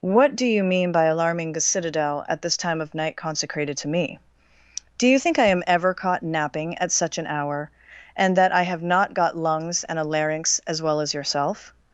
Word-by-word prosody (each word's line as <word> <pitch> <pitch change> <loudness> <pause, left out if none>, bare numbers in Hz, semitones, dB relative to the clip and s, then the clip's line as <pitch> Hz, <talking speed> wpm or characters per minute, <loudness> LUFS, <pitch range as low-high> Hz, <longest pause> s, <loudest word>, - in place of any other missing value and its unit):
What 240 +10 +4
do 255 - 0
you 215 -4 +2
mean 185 -1 +1
by 165 -2 +4
alarming 165 0 0
the 160 - -3
citadel 155 -4 0
at 155 - -3
this 170 -1 +1
time 165 -2 -2
of 155 0 -10
night 155 0 -3
consecrated 150 -2 -4
to 145 - -5
me? 170 +4 -2 0.8
Do 245 - +2
you 265 +2 +7
think 325 +4 0
I 255 - +6
am 185 -3 +3
ever 180 +1 +3
caught 180 -1 -2
napping 160 +1 -3
at 180 -2 -2
such 170 0 +1
an 160 - -7
hour, 145 +1 -4 0.5
and 190 -1 +2
that 185 0 +5
I 180 - +5
have 175 -1 -3
not 180 +3 +2
got 170 -3 +1
lungs 165 +1 -1
and 165 - -6
a 155 - -2
larynx 155 +1 +1
as 160 -1 -3
well 155 -1 0
as 150 0 -1
yourself? 145 +5 -3
165 Hz, 210 wpm, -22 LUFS, 155-180 Hz, 0.8 s, you